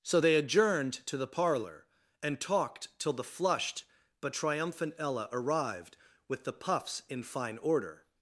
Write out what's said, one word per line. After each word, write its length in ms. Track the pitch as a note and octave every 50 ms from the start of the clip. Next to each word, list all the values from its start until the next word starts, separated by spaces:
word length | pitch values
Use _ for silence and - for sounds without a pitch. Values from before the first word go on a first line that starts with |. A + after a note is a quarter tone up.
| _
So 160 | - -
they 180 | E3+ D3+ E3 D#3
adjourned 680 | D3+ D3+ B2+ C3 G3+ A3 G#3+ F#3+ D#3 C3+ C3 - - -
to 100 | - -
the 100 | C3+ C3
parlor, 580 | B2+ - E3 F3 E3+ D3+ B2 G#2 F2 D#2 - - _ _ _ _ _ _ _ -
and 160 | D3+ C#3+ -
talked 480 | - - G3 F#3+ D3+ - - - - - _ _
till 120 | - D#3
the 120 | C3 A#2+ B2
flushed, 600 | - - - F3 F#3 E3+ - - - - - - _ _ _ _ _ _ _
but 120 | - C#3
triumphant 640 | - - - D3+ D3 D3+ D#3+ F3 E3 - E3+ D#3 -
Ella 320 | - D#3 C#3+ C3+ A#2 G#2+ -
arrived 680 | B2 B2 A#2+ C#3 D#3 D#3+ C#3+ A#2+ G2+ F2 F2 - - _ - - _ _ _
with 160 | - C3+ - -
the 100 | C3+ -
puffs 480 | - - F#3 F#3 C3 - - - - - -
in 140 | C3+ B2+ A2+
fine 340 | - - C#3+ B2 A2+ A2
order. 480 | A2+ C3+ D#3 D#3+ C#3+ G#2+ E2 D#2 D#2+ _ _ _ _